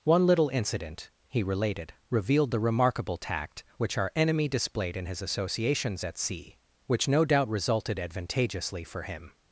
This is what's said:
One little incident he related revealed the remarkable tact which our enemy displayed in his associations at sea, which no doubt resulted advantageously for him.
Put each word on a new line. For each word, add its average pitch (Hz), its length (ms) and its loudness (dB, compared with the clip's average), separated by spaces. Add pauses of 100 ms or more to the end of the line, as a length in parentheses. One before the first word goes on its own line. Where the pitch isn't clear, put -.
One 175 220 6
little 165 240 6
incident 98 640 -4 (160)
he 120 160 0
related 95 500 -2 (160)
revealed 127 400 2
the 117 100 0
remarkable 113 580 2
tact - 460 -6 (140)
which 113 220 -2
our 95 160 0
enemy 160 320 2
displayed 104 500 -2
in 90 80 -4
his 90 160 -6
associations 107 840 -2
at 85 160 -6
sea, - 380 -6 (300)
which 123 220 2
no 151 180 4
doubt 139 220 2
resulted 110 500 0
advantageously 90 840 -4
for 85 180 -10
him. - 300 -10 (200)